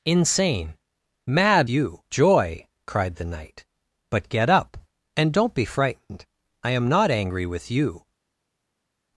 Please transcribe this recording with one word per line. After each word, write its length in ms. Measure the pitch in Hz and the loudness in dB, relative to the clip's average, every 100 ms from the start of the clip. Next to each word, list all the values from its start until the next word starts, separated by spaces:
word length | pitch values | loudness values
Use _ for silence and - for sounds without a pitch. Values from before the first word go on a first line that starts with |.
"Insane, 680 | - 175 160 - 190 107 80 - _ _ _ _ - | 2 2 2 2 0 -2 -6 -14 _ _ _ _ -2
mad 420 | 147 202 190 123 | 0 4 4 2
you 360 | 135 113 - _ | 0 -2 -6 _
joy!" 560 | - 165 175 87 80 _ _ - | 2 4 4 2 -6 _ _ -6
cried 300 | 107 92 82 | -4 -4 -6
the 80 | |
knight. 420 | 85 82 - - _ _ _ _ _ | -10 -10 -14 -20 _ _ _ _ _
"But 220 | 107 - | -6 -2
get 180 | 113 117 | -2 2
up, 300 | 180 - - _ _ _ | 2 0 -16 _ _ _
and 160 | - 160 | -2 0
don't 240 | 156 233 | 2 0
be 120 | 139 107 | -2 -4
frightened. 580 | - 135 - _ - - _ _ _ | 0 -2 -2 _ -18 -18 _ _ _
I 60 | 117 | -4
am 180 | 127 120 | -2 0
not 220 | 175 220 | 2 2
angry 340 | 113 95 92 | 0 -2 -4
with 260 | 87 87 - | -4 -6 -4
you. 360 | 123 135 82 _ _ _ _ _ _ _ _ _ _ _ | -2 -2 -4 _ _ _ _ _ _ _ _ _ _ _